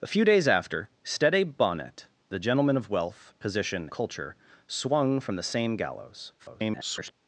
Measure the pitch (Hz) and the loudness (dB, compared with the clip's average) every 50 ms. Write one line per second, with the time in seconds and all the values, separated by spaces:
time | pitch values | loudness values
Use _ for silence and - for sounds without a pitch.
0 | - - - 202 226 214 214 196 160 135 101 90 - - - 80 92 _ _ _ | -8 0 2 4 6 6 6 6 6 6 4 4 2 -2 -6 -6 -6 _ _ _
1 | _ - - - 151 151 175 196 196 160 139 - 120 95 85 78 65 60 _ - | _ -10 -2 2 2 4 4 4 0 0 2 2 2 2 2 -2 -6 -10 _ -20
2 | - _ _ _ _ _ 95 95 85 113 127 139 143 143 139 131 107 95 101 90 | -20 _ _ _ _ _ -8 -2 0 2 2 4 4 4 2 0 -2 0 -2 -2
3 | 85 87 - - - - _ _ - 107 95 104 95 - 101 90 82 71 - - | -2 -2 -6 -12 -20 -20 _ _ -6 -2 -2 -2 -2 -2 -4 -6 -6 -8 -6 -6
4 | 117 104 - - 71 69 - _ _ _ - _ _ _ - - - 127 143 151 | -6 -6 -6 -10 -10 -12 -12 _ _ _ -20 _ _ _ -10 -6 -2 0 2 2
5 | 139 131 135 135 - - 101 87 85 - - 117 117 113 113 92 87 69 62 52 | 2 2 0 0 -2 -4 -6 -6 -6 -4 -2 -2 -2 -2 -2 -4 -4 -6 -6 -12
6 | 53 - - - - - _ _ - - 123 101 107 110 107 - - - - - | -14 -18 -18 -18 -18 -18 _ _ -20 -20 -8 -4 -4 -4 -4 -4 -6 -8 -8 -8
7 | 90 - _ _ _ | -10 -14 _ _ _